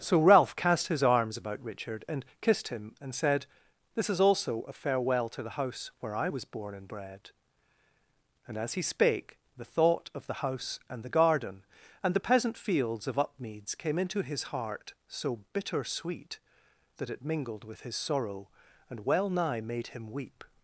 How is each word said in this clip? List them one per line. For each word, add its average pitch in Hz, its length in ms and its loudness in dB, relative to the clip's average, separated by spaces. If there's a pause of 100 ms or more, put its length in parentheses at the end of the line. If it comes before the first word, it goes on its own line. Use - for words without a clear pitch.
So - 160 2
Ralph 160 380 10
cast - 320 2
his - 160 0
arms 117 340 4
about 104 260 -8
Richard, 110 460 -8
and 139 160 -4 (160)
kissed - 280 2
him 110 300 -8
and 135 140 -10
said: 143 320 2 (500)
"This 226 140 -2
is 180 100 -2
also 190 480 4
a 139 60 -14
farewell 127 560 0
to 127 140 -8
the 113 140 -8
House 131 420 -6
where 107 160 -6
I 123 120 -2
was 165 200 -6
born 104 280 -8
and 98 140 -14
bred." 98 440 -12 (1160)
And 110 80 -10
as 110 180 -4
he 185 80 -4
spake - 540 2 (220)
the 120 80 -10
thought - 480 2
of 139 120 -10
the - 140 -6
House 131 480 -6
and 117 160 -10
the 117 60 -10
garden, 123 540 2 (380)
and 180 140 0
the 185 100 0
peasant 233 300 4
fields 120 520 0
of 120 100 -2
Upmeads 107 560 -4
came 156 240 -4
into 185 240 -2
his 139 220 -6
heart 113 500 -6 (120)
so 123 340 -6 (120)
bitter 170 320 -4
sweet, - 540 -8 (580)
that 123 140 -6
it 127 160 -8
mingled 117 400 -4
with 107 160 -12
his 120 140 -8
sorrow, 104 520 -4 (400)
and 113 160 -10
well 170 240 2
nigh 170 320 0
made 117 280 -6
him 113 220 -12
weep. 131 360 -10 (180)